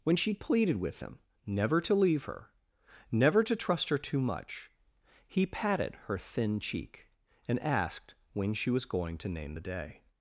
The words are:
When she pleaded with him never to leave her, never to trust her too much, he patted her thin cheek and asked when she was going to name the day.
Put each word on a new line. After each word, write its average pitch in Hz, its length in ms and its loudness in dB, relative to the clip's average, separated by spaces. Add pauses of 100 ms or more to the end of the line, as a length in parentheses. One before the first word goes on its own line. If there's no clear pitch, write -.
When 170 120 6
she 214 180 0
pleaded 208 440 2
with 87 240 -4
him - 200 -12 (260)
never 107 360 2
to 202 140 2
leave 180 300 4
her, - 280 -12 (580)
never 151 320 6
to 220 140 0
trust - 320 -2
her 143 100 2
too - 220 -2
much, - 500 -6 (560)
he 190 200 0
patted 190 480 -2 (120)
her 98 120 -2
thin 107 420 -2
cheek - 500 -8 (360)
and 120 140 0
asked 107 540 -2 (180)
when 101 220 0
she - 160 -2
was 123 140 0
going 85 340 -4
to - 100 -6
name 78 260 -6
the 82 80 -8
day. 85 420 -8 (180)